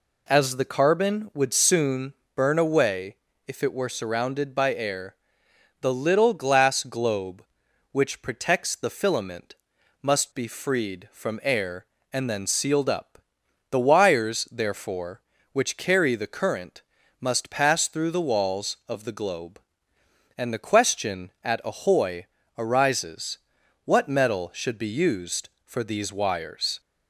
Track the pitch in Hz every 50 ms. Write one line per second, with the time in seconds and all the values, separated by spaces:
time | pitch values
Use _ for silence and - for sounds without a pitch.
0 | _ _ _ _ _ - 135 147 139 131 131 127 131 - - - 139 147 165 165
1 | 190 202 208 214 214 208 _ 143 139 131 - - - - 190 170 147 135 131 131
2 | 131 139 - _ _ _ _ - 131 139 151 165 165 160 156 156 131 107 95 92
3 | 95 98 - _ _ _ _ _ _ - 135 - - 135 95 131 127 123 - -
4 | 120 110 113 117 120 131 135 143 143 139 127 139 135 135 117 113 113 104 95 92
5 | 92 98 _ _ _ _ _ _ _ _ _ _ _ _ _ _ - 131 127 127
6 | 139 165 190 208 220 240 220 160 131 135 139 135 135 135 131 - - 131 113 117
7 | 120 117 107 101 95 92 90 95 - _ _ _ _ _ _ _ _ _ - 135
8 | 139 - - _ - - 117 _ - - 175 190 - - - _ - 117 - -
9 | - 202 170 120 98 92 87 87 _ _ - _ _ _ _ _ _ _ _ _
10 | - 139 143 139 - - _ 139 120 113 - - - 143 135 120 110 98 95 90
11 | - - _ - - 117 110 107 - 139 131 107 98 90 87 90 _ _ _ _
12 | _ _ - 135 131 120 107 98 98 - - - - 139 143 143 135 131 107 82
13 | - _ _ - _ _ _ _ _ _ _ _ _ _ - 127 123 135 151 175
14 | 202 196 156 120 110 110 113 - - - 123 113 113 104 98 - - 110 95 90
15 | 87 87 98 - _ _ _ _ _ _ _ 135 127 - - - - - 185 190
16 | 170 135 120 104 107 - - - 190 190 139 95 90 - _ - _ _ _ _
17 | _ _ _ _ 123 127 120 - - - - - 143 147 160 160 - - - 156
18 | 160 165 165 180 170 143 113 104 98 95 95 101 101 - - _ _ - 117 104
19 | 107 117 107 107 107 98 90 85 85 85 104 - _ _ _ _ _ _ _ _
20 | _ _ _ _ _ _ _ - 123 120 113 107 - - - 220 240 - - -
21 | - 110 98 92 90 90 _ _ - 123 117 - - - - - - 202 190 156
22 | 107 92 87 87 - _ _ _ _ _ _ - 117 113 123 131 139 135 127 -
23 | - 82 80 - - - - _ _ _ _ _ _ _ _ _ _ - 180 233
24 | - - 139 139 131 123 104 92 87 85 - - - 131 117 104 113 107 104 139
25 | 180 170 117 92 87 87 - - - - _ _ _ _ - 127 113 107 110 104
26 | 104 95 101 98 101 98 90 85 80 78 - - - - - - _ _ _ _
27 | _